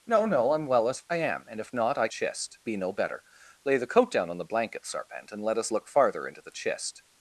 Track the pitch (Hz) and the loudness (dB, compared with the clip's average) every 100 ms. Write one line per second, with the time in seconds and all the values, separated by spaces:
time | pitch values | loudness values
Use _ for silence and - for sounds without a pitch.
0 | - 226 220 151 120 156 147 123 113 131 | 4 2 4 4 4 2 4 4 4 -2
1 | - 170 147 71 - 110 104 123 113 135 | -4 -2 0 -2 -6 -10 -6 0 0 2
2 | 113 - 113 - - - - 104 92 104 | -2 0 -4 -4 -12 -10 -8 -4 -4 -2
3 | 90 - _ - - _ 139 135 123 240 | -4 -4 _ -20 -20 _ 0 0 4 2
4 | 247 110 85 87 85 113 110 - - 73 | 4 0 -2 -6 -4 -2 -2 -6 -10 -10
5 | - - - 104 107 113 110 107 - 147 | -10 -16 -14 -6 -2 -2 -2 -4 0 2
6 | 120 82 65 - - - - - - - | 2 0 -10 -12 -18 -8 -6 -6 -8 -14
7 | _ _ | _ _